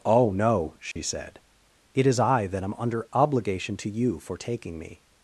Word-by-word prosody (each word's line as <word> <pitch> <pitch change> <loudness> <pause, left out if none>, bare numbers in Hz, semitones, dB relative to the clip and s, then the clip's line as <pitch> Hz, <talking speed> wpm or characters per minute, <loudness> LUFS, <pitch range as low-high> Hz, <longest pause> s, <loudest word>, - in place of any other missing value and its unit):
"Oh, 115 +1 +6
no," 105 -4 +2
she - - -8
said; - - -5 0.5
"it 135 0 +4
is 130 -2 +5
I 125 -4 +4
that 95 0 -5
am 100 +2 -4
under 115 -1 -3
obligation 105 -9 +1
to 110 - -6
you 115 +3 0
for 90 - -9
taking 90 -4 -7
me." 80 - -15
110 Hz, 185 wpm, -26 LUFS, 95-120 Hz, 0.5 s, Oh